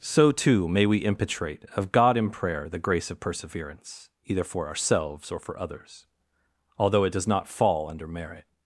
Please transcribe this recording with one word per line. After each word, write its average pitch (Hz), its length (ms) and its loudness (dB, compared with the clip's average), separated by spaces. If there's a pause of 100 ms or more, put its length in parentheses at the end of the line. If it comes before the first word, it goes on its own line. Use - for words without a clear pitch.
So 151 280 4
too 117 360 4
may 101 200 4
we 104 180 2
impetrate 90 580 -4 (120)
of 95 160 -2
God 120 260 6
in 107 140 0
prayer 80 360 -4
the 82 120 -8
grace 85 320 -2
of - 80 -10
perseverance - 880 -10 (160)
either 95 180 -2
for 82 240 -4
ourselves 76 640 -2
or 82 80 -6
for - 200 -10
others, - 480 -10 (720)
although 101 240 4
it 92 100 0
does 90 140 -2
not 98 200 2
fall 82 400 0
under 80 200 -10
merit. 82 380 -10 (200)